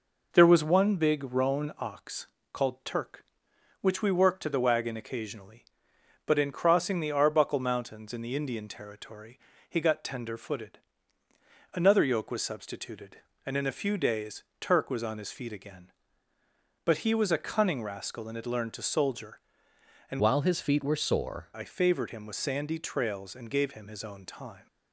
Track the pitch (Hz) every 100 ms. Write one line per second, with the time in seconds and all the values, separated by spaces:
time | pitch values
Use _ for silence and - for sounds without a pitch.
0 | _ _ _ - 170 170 151 185 202 190
1 | 156 151 135 127 131 139 147 - 117 98
2 | - - - _ _ - 135 127 - 175
3 | 123 - _ _ _ _ _ _ 190 185
4 | 208 180 185 185 151 131 123 120 117 113
5 | - 123 110 101 98 117 _ _ _ _
6 | _ _ - 147 143 - 170 170 175 180
7 | 151 147 151 151 147 139 127 123 117 110
8 | 107 117 117 135 147 113 107 - 104 104
9 | - 107 110 131 _ _ _ 170 156 151
10 | - 127 113 113 - 139 104 - _ _
11 | _ _ _ _ _ - _ - 180 208
12 | 139 117 - 120 - 107 - 110 - 104
13 | 98 - _ _ - 135 139 - 202 208
14 | 135 110 107 - _ _ - 175 - 123
15 | 113 110 104 - 120 104 101 92 90 _
16 | _ _ _ _ _ _ _ _ - 156
17 | 220 220 202 175 - - 202 139 107 101
18 | - - 110 113 120 123 113 113 - 160
19 | 143 123 107 - _ _ _ _ _ _
20 | _ 135 107 135 151 175 - 143 139 151
21 | - 87 64 - - 110 104 - 180 156
22 | 117 110 107 - - 135 147 160 - 139
23 | 117 98 98 131 117 139 139 113 98 107
24 | 107 98 92 - 127 98 _ _ _